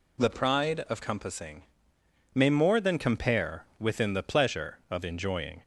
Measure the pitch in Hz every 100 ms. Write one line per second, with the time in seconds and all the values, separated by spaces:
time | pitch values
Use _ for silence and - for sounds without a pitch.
0 | _ - 113 - 131 139 151 156 - 117
1 | - 104 95 - 78 76 - _ _ _
2 | _ _ _ 127 135 147 165 226 190 165
3 | 127 110 - 117 80 80 - _ 110 -
4 | 107 95 - 151 131 90 76 - _ 90
5 | 90 85 98 90 73 80